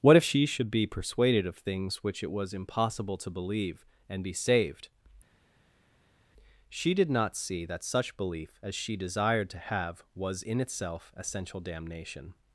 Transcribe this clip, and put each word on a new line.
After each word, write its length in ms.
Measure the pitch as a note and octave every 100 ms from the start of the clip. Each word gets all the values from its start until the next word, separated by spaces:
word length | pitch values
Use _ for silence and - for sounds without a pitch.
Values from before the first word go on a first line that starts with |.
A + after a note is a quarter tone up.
What 140 | C3+
if 100 | E3
she 240 | - C#3 C#3+
should 240 | - A2+
be 160 | A2+ G#2+
persuaded 580 | - - - B2 A2+
of 120 | F2+ -
things 400 | - F#2+ F#2+ -
which 260 | G#2 F#2+
it 80 | E2+
was 220 | G2+ F#2+
impossible 640 | G2 F#2 - A2 - G2+ F#2+
to 140 | -
believe 540 | F2+ F2+ G#2+ F#2+ D#2+ _ _ -
and 140 | F#2+
be 100 | F#2
saved! 560 | F2+ - B2 F2 - - _ - - - _ _ _ _ _ _ _ _ _ _ - - _ _
She 240 | - E3+
did 160 | F#3 F3
not 260 | B2 G#2+
see 300 | - - F2+
that 180 | E2 F2
such 320 | - B2+ -
belief 420 | - F#2+ E2 D#2+ _
as 100 | G2
she 200 | - -
desired 540 | G#2 F#2 G#2 G#2+ A2+ G2
to 100 | F2+
have 460 | - G2+ E2+ E2+ -
was 260 | F2+ F#2+ F#2+
in 200 | G#2 A#2
itself 500 | B2+ - F2+ E2+ - -
essential 420 | - G2 F2+ F#2+
damnation. 760 | F2 E2 E2 E2 - - D2+ - _